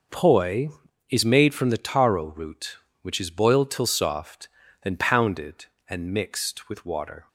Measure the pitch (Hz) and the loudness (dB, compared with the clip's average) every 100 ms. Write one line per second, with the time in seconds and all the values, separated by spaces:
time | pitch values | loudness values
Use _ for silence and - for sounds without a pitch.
0 | _ - 180 113 90 104 151 - _ _ | _ 2 4 6 2 -4 -6 -10 _ _
1 | _ 120 113 135 147 - 127 110 - 139 | _ 0 4 6 4 2 -2 -2 -2 2
2 | 123 92 78 78 78 78 - - _ _ | 2 2 -4 -10 -12 -12 -16 -16 _ _
3 | 92 - 87 82 110 135 139 - 123 - | -10 -8 -8 2 4 4 0 -4 -4 -2
4 | 85 76 - - - _ _ _ 98 90 | -2 -4 -10 -20 -20 _ _ _ -8 -4
5 | - 123 113 80 76 - - _ _ 90 | 2 2 2 -2 -10 -18 -20 _ _ -10
6 | 87 104 95 - - - - 104 90 78 | -4 -4 -6 -8 -8 -10 -14 -12 -8 -8
7 | 76 80 _ | -8 -14 _